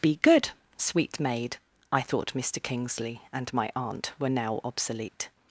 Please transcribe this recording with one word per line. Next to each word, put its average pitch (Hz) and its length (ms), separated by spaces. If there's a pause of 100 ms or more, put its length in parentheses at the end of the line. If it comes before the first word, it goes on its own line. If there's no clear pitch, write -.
"'Be 151 220
good, 311 260 (280)
sweet - 420
maid', 120 380 (340)
I 139 100
thought - 320
Mister - 260
Kingsley 120 640 (100)
and 127 220
my 117 220
Aunt 127 420
were 139 120
now 113 340
obsolete." - 680 (200)